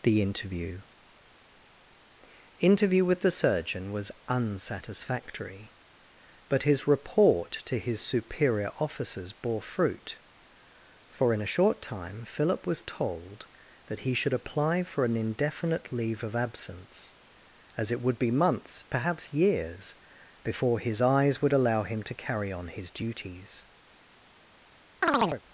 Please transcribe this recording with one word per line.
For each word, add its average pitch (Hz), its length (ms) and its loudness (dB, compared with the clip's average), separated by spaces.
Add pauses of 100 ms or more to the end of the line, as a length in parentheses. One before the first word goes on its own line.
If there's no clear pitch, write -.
The 107 200 6
interview 92 580 -4 (1800)
interview 185 480 6
with 180 140 2
the 190 100 4
surgeon 95 640 0
was 104 180 -4 (180)
unsatisfactory, 107 1500 -4 (760)
but 135 140 2
his 143 240 2
report 143 640 4 (140)
to 123 120 -4
his 110 240 -2
superior 113 760 0
officers 107 520 -6
bore 113 300 -4
fruit, - 580 -4 (880)
for 120 280 2
in 107 60 -2
a 107 120 -4
short 202 300 2
time 101 420 -8
Philip 160 420 -2
was 175 160 -2
told 95 680 -6 (400)
that 107 140 -6
he 131 120 -2
should 127 200 0
apply 156 520 0
for - 180 -2
an 117 140 2
indefinite 143 760 -2
leave 113 320 -2
of 107 100 -4
absence, 117 800 -6 (640)
as 110 140 -2
it 120 100 -2
would 123 180 0
be 117 120 2
months, 139 520 0
perhaps 151 500 -2
years, 98 640 0 (480)
before 117 340 2
his 110 220 -2
eyes 135 400 4
would 143 120 4
allow 117 300 4
him 107 200 -4
to 113 120 -8
carry 104 380 -4
on 87 160 -8
his 92 200 -10
duties. 98 800 -8 (1900)